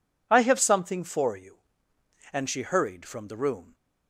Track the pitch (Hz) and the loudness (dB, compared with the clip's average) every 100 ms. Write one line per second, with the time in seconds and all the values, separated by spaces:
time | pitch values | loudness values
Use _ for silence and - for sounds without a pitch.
0 | _ _ _ 233 233 254 - 196 180 185 | _ _ _ 4 6 2 4 2 2 -8
1 | 165 160 131 98 95 - _ _ _ _ | -4 -2 -2 -2 -16 -20 _ _ _ _
2 | _ _ - 143 135 135 110 185 123 90 | _ _ -8 -6 -4 -6 -2 -2 -2 -6
3 | - 120 104 107 143 104 85 _ _ _ | -14 -14 -12 -4 -4 -4 -12 _ _ _